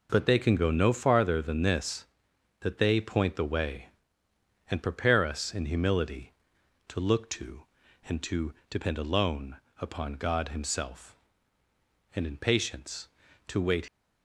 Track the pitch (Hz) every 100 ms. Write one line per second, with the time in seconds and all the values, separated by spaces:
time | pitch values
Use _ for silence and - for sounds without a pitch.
0 | _ 110 110 123 - 92 85 80 101 120
1 | 135 117 95 80 76 78 95 82 - -
2 | - _ _ _ _ _ 95 - 107 110
3 | 107 107 92 - 76 80 76 65 - _
4 | _ _ _ _ _ _ _ 87 - -
5 | 123 117 80 73 - 104 76 85 92 95
6 | 73 65 64 _ _ _ _ _ - -
7 | 95 113 - - - 73 - _ _ _
8 | - 82 - 85 80 - _ - 95 76
9 | 76 95 95 73 67 69 _ - 78 -
10 | 76 69 87 82 76 76 73 - 67 67
11 | - _ _ _ _ _ _ _ _ _
12 | _ - 78 71 - 117 - - - -
13 | - _ _ _ - 104 90 87 - _
14 | _ _